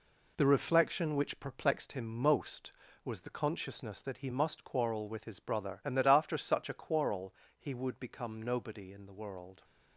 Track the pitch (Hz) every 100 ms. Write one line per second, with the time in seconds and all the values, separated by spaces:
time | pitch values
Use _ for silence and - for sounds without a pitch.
0 | _ _ _ - 139 139 - 170 170 -
1 | 160 143 143 - 139 - 143 - - 135
2 | 113 113 139 127 - - - _ - -
3 | - 110 - - 151 165 - - 117 98
4 | - 127 135 127 156 - - 135 117 110
5 | 107 110 - 98 - 110 95 98 - 127
6 | 131 143 - 151 - 156 - - - 156
7 | 139 98 95 _ - _ 147 123 131 -
8 | 127 - 120 110 113 123 117 104 95 98
9 | 98 98 107 92 90 95 _ _ _